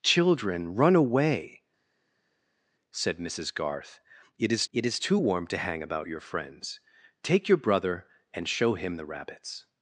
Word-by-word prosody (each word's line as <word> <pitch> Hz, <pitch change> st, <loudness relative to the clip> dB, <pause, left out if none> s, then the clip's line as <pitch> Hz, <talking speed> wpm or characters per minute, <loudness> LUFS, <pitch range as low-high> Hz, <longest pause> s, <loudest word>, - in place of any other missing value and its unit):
"Children, 105 Hz, -, +3 dB
run 150 Hz, -, +6 dB
away," 140 Hz, -1 st, +2 dB, 1.3 s
said -, -, -2 dB
Missus 85 Hz, -1 st, -5 dB
Garth; 75 Hz, -1 st, -6 dB, 0.4 s
"it 115 Hz, -1 st, 0 dB
is 115 Hz, -2 st, +2 dB
it 120 Hz, -1 st, -1 dB
is 120 Hz, -2 st, 0 dB
too 195 Hz, +2 st, +2 dB
warm 90 Hz, -, +1 dB
to -, -, -3 dB
hang 85 Hz, -4 st, -4 dB
about 75 Hz, 0 st, -6 dB
your 80 Hz, -1 st, -9 dB
friends. 415 Hz, +1 st, -8 dB, 0.4 s
Take 190 Hz, +4 st, +2 dB
your 190 Hz, -, +8 dB
brother 95 Hz, -, 0 dB, 0.3 s
and -, -, -6 dB
show 115 Hz, -1 st, +2 dB
him 90 Hz, -2 st, -6 dB
the 80 Hz, -, -10 dB
rabbits." 75 Hz, -, -11 dB
105 Hz, 155 wpm, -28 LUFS, -, 1.3 s, your